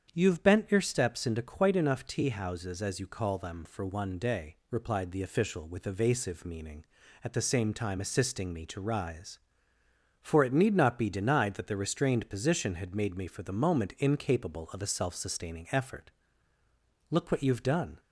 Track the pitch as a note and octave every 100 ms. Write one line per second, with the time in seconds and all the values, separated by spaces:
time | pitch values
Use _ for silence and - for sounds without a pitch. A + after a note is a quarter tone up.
0 | _ E3+ F#3 E3+ G3 G#3+ - G3+ - -
1 | A#2+ - B2+ A2 A#2+ - G3 F#3 D3+ C3
2 | - - C#3 G2+ F#2 F2 F2+ F2 G#2 F#2
3 | F#2+ - G#2+ F#2+ F2+ E2+ D#2+ - G2 G2+
4 | G2 F2+ A#2+ G#2+ D#2 - _ A#2 - G2+
5 | F2+ F#2+ F#2 - G#2 - D#2 F2+ G#2 F#2+
6 | A#2 B2 - E2+ F2 E2 D#2 D2+ - _
7 | - - A2+ A#2+ - B2+ G#2+ G#2 A2 F#2+
8 | G2 - B2+ - F#2 E2 E2 - G2 A2
9 | E2+ D#2+ F#2 - _ _ _ _ _ _
10 | _ _ - D#3 C3 C#3 G#3+ G3 B2+ -
11 | A2 F#2+ G#2 D3 G#2 - - G2+ G2 -
12 | C#3 B2 - G2 C3 E3+ G#2 E2+ F#2 G2+
13 | G#2 F#2 F2+ - F#2 G2 D#3+ D#3 G2 -
14 | C#3 C#3+ - B2 F2+ E2 D#2+ F#2+ G2+ -
15 | F#2 - F#2+ - E2+ E2 E2+ C3+ B2+ -
16 | - _ _ _ _ _ _ _ _ _
17 | _ D#3+ - D3 C3+ A#2+ B2 E3 B2 F2
18 | _